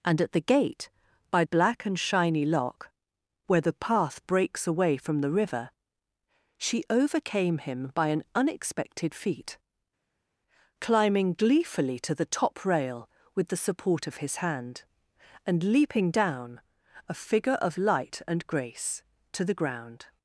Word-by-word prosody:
And 170 -3 +3
at 170 - +1
the 170 - +2
gate 265 - +2 0.4
by 175 -2 +4
black 175 +9 +2
and 190 -4 -1
shiny 165 -5 +2
lock, 150 -5 -1 0.6
where 180 -4 +5
the 165 +1 +1
path 210 -7 0
breaks 185 0 +1
away 170 -3 +2
from 150 +3 -2
the 140 0 0
river, 205 +6 -1 0.9
she 235 - -1
overcame 225 - +1
him 135 -1 -7
by 165 -2 +2
an 155 0 -1
unexpected 270 +7 -2
feat, - - -6 1.2
climbing 205 -5 +4
gleefully 215 - +2
to 155 - -2
the 165 +1 -2
top - - -1
rail 130 -11 -1 0.3
with 185 -3 -1
the 185 -2 -2
support 180 -4 -1
of - - -8
his 145 -2 -4
hand, 130 -8 -5 0.6
and 175 -2 +1
leaping 225 -4 +3
down, 130 - -1 0.5
a - - -5
figure 220 +5 +1
of 175 -1 -2
light 200 +1 +1
and 170 0 -2
grace, 130 -7 -4 0.3
to 185 - -2
the 205 - 0
ground. 120 -8 -6
175 Hz, 140 wpm, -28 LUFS, 150-205 Hz, 1.2 s, where